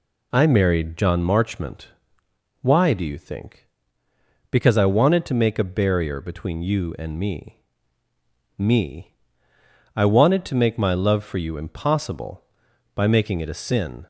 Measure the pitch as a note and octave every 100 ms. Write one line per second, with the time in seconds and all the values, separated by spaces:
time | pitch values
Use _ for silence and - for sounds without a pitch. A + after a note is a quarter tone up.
0 | _ _ _ B2 D#3 A#2 F#2 E2+ D#2+ E2
1 | F#2+ F2 F2 G#2 A#2 - D2 - - _
2 | _ _ _ _ _ _ B2 D#3 F3+ G2
3 | D#2+ C#2+ _ C2 - _ _ _ _ _
4 | _ _ _ _ _ B2+ C3+ G#2+ G2 G2+
5 | C3+ E3+ E3+ B2 A2 G#2+ F#2+ F#2 G2 F2+
6 | D#2 C#2+ F2+ E2 F#2+ E2 F2+ G2+ E2+ -
7 | D#2+ D#2 G2+ E2+ - _ _ _ _ _
8 | _ _ _ _ _ - G2+ A#2+ D#2 D2
9 | - _ _ _ _ _ _ _ _ -
10 | G#2 A2 D#3+ F#3+ F3 B2+ A#2 A2+ G2 F2+
11 | G2+ G#2 - F#2+ D#2+ D2+ D#2+ - D3 D3+
12 | - D2 G#1+ - _ _ _ _ _ -
13 | G#2 A2+ G#2 F2+ D#2 D2+ - B2 D#2 A#1+